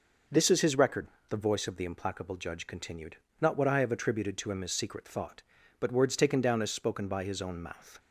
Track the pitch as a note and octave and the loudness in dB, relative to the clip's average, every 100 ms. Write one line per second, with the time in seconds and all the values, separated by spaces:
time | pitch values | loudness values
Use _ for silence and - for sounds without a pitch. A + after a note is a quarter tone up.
0 | _ _ _ D3 - F3 E3 C3+ C3 - | _ _ _ 2 4 4 4 4 4 2
1 | - _ _ G#2+ G#2+ G2+ - F#2+ F2+ E2+ | -8 _ _ -2 0 0 -2 -4 -6 -4
2 | F#2+ - F#2+ F#2 F2+ E2 - F2+ - E2 | -6 -6 -8 -6 -6 -8 -8 -10 -10 -10
3 | D#2 - _ _ D#3+ C#3+ C3+ C#3 B2 A2+ | -12 -16 _ _ 0 2 2 4 2 0
4 | - A2 G2+ F#2+ G#2+ F#2+ F2+ - A2 D#2 | 0 0 -2 -4 -4 -4 -4 -4 -4 -8
5 | - - E2+ - _ _ _ _ B2 B2 | -8 -8 -8 -12 _ _ _ _ -2 2
6 | C3 - C#3+ C3+ B2 A#2 G#2+ - A#2 G#2+ | 2 4 4 4 2 2 0 -2 -4 -2
7 | G2 G2 F#2+ F#2 F#2 F2 E2+ - - - | -4 -4 -4 -6 -6 -6 -10 -14 -18 -20
8 | _ | _